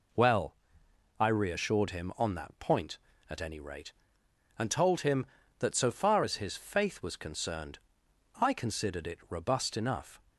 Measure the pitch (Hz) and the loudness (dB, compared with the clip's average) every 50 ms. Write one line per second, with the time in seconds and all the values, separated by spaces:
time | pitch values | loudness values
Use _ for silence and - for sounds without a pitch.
0 | _ _ _ - 117 127 117 101 80 71 _ _ _ _ _ - _ _ _ _ | _ _ _ 6 6 6 6 4 2 -2 _ _ _ _ _ -20 _ _ _ _
1 | _ _ _ _ 110 113 110 104 104 90 82 80 - - 113 104 104 90 90 87 | _ _ _ _ 4 4 6 4 4 2 0 -2 0 2 4 4 2 2 -2 -6
2 | 87 90 - - 120 110 92 82 - - - _ - - 160 113 82 76 - - | -6 -6 -2 -2 0 0 0 -4 -8 -12 -16 _ 0 0 0 0 0 -6 -12 -16
3 | _ _ _ _ _ - 80 - 82 78 80 76 71 71 71 71 76 - _ _ | _ _ _ _ _ -10 -8 -6 -6 -6 -8 -10 -10 -12 -12 -12 -14 -16 _ _
4 | _ _ _ _ _ _ _ _ _ _ _ - 120 107 - 143 170 185 180 165 | _ _ _ _ _ _ _ _ _ _ _ -4 -4 -2 2 2 4 4 2 2
5 | - 143 139 135 127 - - _ _ _ _ _ - 117 - - - 120 - - | 2 2 2 2 0 -4 -12 _ _ _ _ _ -4 -2 0 2 0 0 0 2
6 | - 202 220 196 147 110 - - 104 90 - - - - - 202 208 190 - - | 2 4 4 4 2 0 -2 -4 -6 -6 -8 -10 -12 -2 0 0 0 0 -4 -6
7 | - 87 - - - 78 76 - - 92 82 80 76 71 71 - _ _ _ _ | -8 -8 -8 -8 -10 -8 -6 -6 -4 -4 -4 -6 -8 -10 -12 -16 _ _ _ _
8 | _ _ _ _ _ _ _ - 233 269 269 - - 110 - - - 101 87 87 | _ _ _ _ _ _ _ 0 0 0 0 0 -4 -4 -4 -2 -4 -2 -4 -4
9 | 80 85 85 - - _ 90 85 80 - 131 - - - - 113 107 131 120 69 | -6 -6 -10 -10 -10 _ -8 -4 0 0 0 0 -2 -4 -4 -4 -2 -2 -4 -4
10 | - - - - _ _ _ | -6 -12 -20 -20 _ _ _